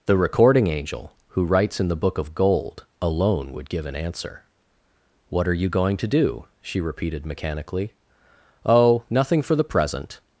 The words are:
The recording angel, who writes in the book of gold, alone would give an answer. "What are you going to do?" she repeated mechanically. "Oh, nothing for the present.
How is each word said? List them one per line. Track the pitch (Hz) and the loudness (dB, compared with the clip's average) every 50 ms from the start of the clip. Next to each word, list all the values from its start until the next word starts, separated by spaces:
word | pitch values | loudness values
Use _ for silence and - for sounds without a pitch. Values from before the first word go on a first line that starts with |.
| _ | _
The | - 101 | 2 2
recording | 92 90 82 - - 113 127 135 135 110 | 2 2 0 4 6 6 6 6 4 2
angel, | 85 78 73 73 - - 58 60 - _ _ _ | 2 -2 -4 -6 -8 -10 -10 -12 -16 _ _ _
who | _ - 95 90 | _ -2 -2 0
writes | 82 92 92 101 104 - - | 2 2 2 2 0 -2 -2
in | 98 | -2
the | 87 85 | -2 -2
book | 78 101 95 - | 0 -2 -2 -2
of | - 78 76 80 | -2 -6 -6 -2
gold, | - 95 98 95 73 - - - - - _ _ _ - | 0 2 2 2 2 -2 -6 -14 -16 -20 _ _ _ -4
alone | 85 80 82 92 107 101 73 69 67 | -2 0 2 2 2 0 0 -4 -8
would | 67 69 67 - | -10 -12 -10 -6
give | - 82 76 | -6 -6 -6
an | 69 67 | -6 -8
answer. | 73 80 85 - - - - - - _ _ _ _ _ _ _ _ _ _ _ _ _ _ _ _ _ _ | -6 -6 -8 -8 -8 -12 -12 -14 -16 _ _ _ _ _ _ _ _ _ _ _ _ _ _ _ _ _ _
"What | - 87 87 | -2 -2 0
are | 90 87 | 0 0
you | 85 92 92 | 0 -2 0
going | 85 95 92 98 101 | 0 0 0 0 0
to | 95 - | -2 -2
do?" | 107 135 156 151 85 - 57 - _ _ _ | 0 0 2 2 0 -2 -6 -14 _ _ _
she | _ - - 95 | _ -8 -6 -4
repeated | 82 80 76 - - 82 80 76 76 | -4 -4 -6 -6 -6 -6 -6 -6 -8
mechanically. | 80 73 - - 78 76 76 76 - - 92 98 107 _ _ _ _ _ _ _ _ _ _ _ _ _ _ _ | -10 -10 -8 -6 -6 -6 -8 -8 -6 -6 -6 -6 -6 _ _ _ _ _ _ _ _ _ _ _ _ _ _ _
"Oh, | - 117 120 120 120 117 117 - _ | 4 6 6 6 6 4 2 0 _
nothing | 117 131 135 - 175 160 139 | 0 0 0 2 0 0 2
for | - 160 | 0 0
the | 147 151 | 0 0
present. | - - 90 76 76 - 67 69 - - - _ _ _ _ | 0 0 0 0 0 -4 -8 -10 -12 -16 -20 _ _ _ _